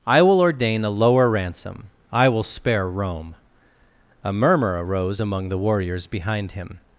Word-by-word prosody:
I 150 +8 +7
will 190 0 +6
ordain 120 -11 +1
a 105 - -1
lower 120 +4 +4
ransom; 105 +2 -5 0.2
I 125 +3 +4
will 110 -4 +1
spare 110 -3 -2
Rome." 90 -4 -7 0.9
A 100 - -4
murmur 90 -3 +2
arose 95 +3 -3
among 95 -3 -4
the 95 - -3
warriors 95 -4 -2
behind 100 +1 -5
him. 95 -1 -13
105 Hz, 155 wpm, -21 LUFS, 95-115 Hz, 0.9 s, I